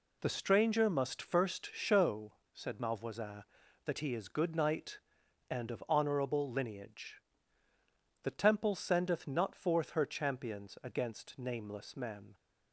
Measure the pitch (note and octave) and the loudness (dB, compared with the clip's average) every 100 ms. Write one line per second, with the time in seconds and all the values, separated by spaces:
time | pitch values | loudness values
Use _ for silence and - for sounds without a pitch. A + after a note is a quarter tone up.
0 | _ _ - - - G3 A3+ G#3+ A3 D#3 | _ _ -2 -2 4 6 6 4 2 2
1 | B2+ - - F3 F#3 - - - - G#3 | 0 -4 2 2 2 -2 -10 -10 4 6
2 | D#3 G#2+ G#2+ _ _ - C3+ G#2+ A#2 A2+ | 6 2 -8 _ _ -10 -8 -4 -2 -2
3 | A#2 G#2+ G#2 G#2 - _ - _ - D3 | -4 -4 -6 -8 -14 _ -20 _ -6 -4
4 | D3+ A#2 G2+ - E3+ D#3+ D3+ D#3+ - - | -2 -4 -4 -2 0 2 2 0 -6 -16
5 | _ _ _ _ _ C3 A#2 A2+ - D3+ | _ _ _ _ _ -4 -2 -6 2 2
6 | D3 C#3+ C#3 D3 C#3 B2 A#2+ G2+ G2+ - | 4 2 2 0 0 -2 -2 -6 -12 -14
7 | - - _ _ _ _ _ _ _ _ | -16 -16 _ _ _ _ _ _ _ _
8 | _ _ C3+ - G#3 G#3+ G#3+ F#3+ - F3 | _ _ -8 4 4 4 0 -2 0 2
9 | F3 E3+ - C3+ F#3 - F3+ E3 D3 E3 | 2 -2 -2 0 -2 -2 2 2 2 0
10 | C#3+ - C#3+ C3 A#2+ G2+ G2+ - B2 C3+ | 0 0 -2 -2 -6 -6 -8 -12 -6 -2
11 | A#2+ A2 - - B2+ A#2+ G#2+ G#2 - - | -4 -6 -14 -8 -4 -4 -6 -8 -10 -8
12 | A#2+ G#2 G2+ G2+ _ _ _ | -6 -6 -14 -20 _ _ _